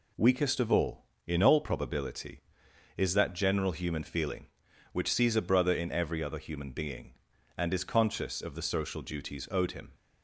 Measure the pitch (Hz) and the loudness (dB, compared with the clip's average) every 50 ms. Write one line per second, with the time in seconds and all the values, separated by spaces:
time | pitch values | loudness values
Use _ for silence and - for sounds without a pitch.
0 | _ _ _ - 98 123 127 - 143 131 - - 120 107 113 95 73 64 57 - | _ _ _ 4 4 4 6 4 0 -2 0 -2 2 4 4 2 2 0 -4 -12
1 | _ _ _ _ _ - 87 85 92 123 156 151 - - 82 71 71 64 73 73 | _ _ _ _ _ 0 2 6 6 6 6 4 2 0 -2 -2 -2 -2 -2 -4
2 | 69 64 62 - - - - - _ _ _ _ _ - _ - _ _ _ - | -4 -4 -8 -10 -12 -12 -14 -16 _ _ _ _ _ -20 _ -20 _ _ _ -2
3 | 95 90 87 101 95 71 87 87 98 95 98 101 98 95 82 78 90 87 82 80 | 0 2 4 2 2 2 0 0 2 2 4 4 2 0 -2 -2 -2 -2 -2 -2
4 | 73 - - 85 78 73 58 53 - - _ _ _ _ _ - _ _ _ 92 | -4 -2 -2 -2 -2 -2 -4 -8 -10 -20 _ _ _ _ _ -20 _ _ _ -2
5 | 85 - - - 123 120 107 113 90 92 98 92 87 90 87 73 85 82 67 85 | -2 0 2 2 2 4 2 0 2 4 2 4 4 4 2 2 0 -2 0 -2
6 | 85 76 82 80 78 73 73 76 - - 76 69 71 69 65 78 78 73 65 58 | -2 0 -2 -2 -2 -4 -4 -6 -6 -6 -6 -6 -6 -6 -6 -6 -6 -6 -6 -8
7 | 60 - - _ _ _ _ _ _ _ _ - 87 85 92 87 - - - 113 | -12 -16 -20 _ _ _ _ _ _ _ _ -4 -2 0 0 -2 -2 0 2 2
8 | 110 107 - - 78 65 - - - 85 71 80 - - - 80 76 - - 80 | 2 2 0 -4 -6 -6 -6 -8 -8 -6 -6 -6 -4 -2 -2 -2 -2 -2 -6 -8
9 | 69 - 78 73 - - 73 69 - - - 92 92 85 - - 53 - - _ | -8 -6 -8 -8 -6 -8 -10 -10 -8 -2 0 0 0 0 -2 -10 -14 -14 -20 _
10 | _ _ _ _ | _ _ _ _